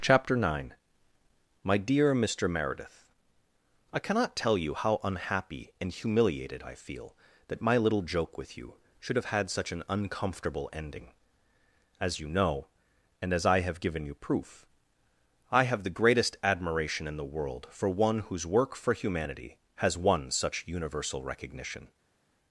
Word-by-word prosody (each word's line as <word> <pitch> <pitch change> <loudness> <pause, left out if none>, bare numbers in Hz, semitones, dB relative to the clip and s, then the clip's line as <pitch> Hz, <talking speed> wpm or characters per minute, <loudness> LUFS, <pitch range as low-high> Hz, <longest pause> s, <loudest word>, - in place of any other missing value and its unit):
CHAPTER 130 0 +6
nine 75 - 0 0.9
"My 100 +1 +4
dear 140 +7 +4
Mister 110 -6 +2
Meredith, 75 -6 -4 0.9
"I - - +1
cannot 235 +4 +1
tell 110 -3 +3
you 80 -5 -2
how 110 -1 +1
unhappy 95 0 -3
and 90 0 -4
humiliated 95 - +1
I - - -11
feel - - -13 0.3
that - - -7
my 115 +2 +5
little 110 -3 +3
joke 85 -1 -2
with - - -11
you - - -14 0.2
should - - -4
have - - 0
had 100 -4 0
such - - -2
an 85 -2 -6
uncomfortable 100 0 -4
ending. 75 -2 -11 0.9
As 90 -2 -1
you 75 - -9
know, 80 -4 +1 0.6
and 90 - -3
as 90 -1 +1
I 90 0 +7
have 90 -2 -3
given 80 -5 -3
you 70 - -10
proof, - - -4 0.9
I 125 +1 +7
have 120 -5 -1
the 95 -2 -6
greatest 115 0 +6
admiration 85 -5 +1
in 75 0 -6
the 70 -2 -7
world 70 -5 -6
for - - -2
one 110 +3 +3
whose 90 -4 -6
work 125 +9 +3
for 120 - +1
humanity 80 - -5 0.2
has 85 - +1
won 85 -9 +3
such - - 0
universal 80 -5 -4
recognition. 65 0 -9
90 Hz, 155 wpm, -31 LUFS, 80-110 Hz, 0.9 s, I